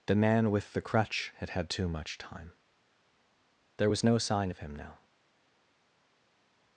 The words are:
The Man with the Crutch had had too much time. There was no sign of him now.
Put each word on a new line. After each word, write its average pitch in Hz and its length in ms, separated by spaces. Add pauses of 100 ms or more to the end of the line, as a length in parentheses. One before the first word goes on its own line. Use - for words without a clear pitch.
The 98 80
Man 110 360
with 101 220
the 92 80
Crutch - 560
had - 140
had 87 200
too 92 180
much 80 300
time. 85 360 (1200)
There 104 120
was 104 160
no 117 140
sign 101 320
of 87 100
him 73 160
now. 76 240 (1800)